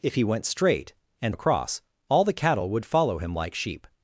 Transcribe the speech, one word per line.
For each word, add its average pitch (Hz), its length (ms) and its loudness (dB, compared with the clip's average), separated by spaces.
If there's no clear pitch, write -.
If 143 140 -2
he 127 80 2
went 107 220 0
straight, 143 480 0
and 113 140 0
across, 104 520 -2
all 165 160 4
the 202 100 0
cattle 123 360 0
would 110 160 -2
follow 135 340 2
him 87 140 -4
like 82 200 -4
sheep. - 320 -8